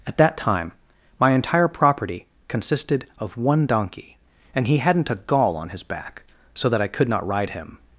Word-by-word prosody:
At - - -9
that 155 0 +5
time 90 -6 -1 0.5
my 130 +1 +6
entire 170 +6 +3
property 125 - +1 0.2
consisted - - -1
of - - -9
one 145 +5 +2
donkey, 105 -7 -3 0.4
and 130 -1 0
he 150 +1 +4
hadn't 175 0 +2
a 120 - -1
gall 110 - +1
on 80 +2 -9
his - - -10
back, - - -10 0.3
so 125 - +1
that 115 -3 +1
I 100 - 0
could 135 +4 0
not 105 -4 -2
ride 100 -1 -2
him. - - -12
120 Hz, 190 wpm, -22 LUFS, 100-145 Hz, 0.5 s, my